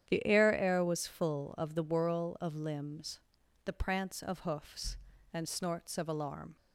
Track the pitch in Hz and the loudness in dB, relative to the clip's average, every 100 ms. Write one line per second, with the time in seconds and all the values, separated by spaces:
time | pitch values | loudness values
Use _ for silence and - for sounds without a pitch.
0 | _ 190 - 208 214 - 190 180 175 170 | _ 0 6 8 8 6 4 4 2 0
1 | - - 170 147 143 - 156 156 156 165 | -4 -2 0 0 -4 -4 -2 -2 2 2
2 | 170 170 170 - 175 151 156 147 147 151 | 2 0 -2 -4 -6 -4 -4 -4 -6 -8
3 | - - _ _ _ _ - - - 190 | -10 -12 _ _ _ _ -8 -4 0 0
4 | 190 - - 180 175 147 - - - - | 0 -4 -6 -4 -2 -4 -6 -8 -6 -6
5 | - - - 170 160 - 180 170 - - | -12 -20 -8 -6 -2 -2 0 -2 -4 -4
6 | 160 151 147 151 165 - _ | -2 0 -2 -6 -10 -14 _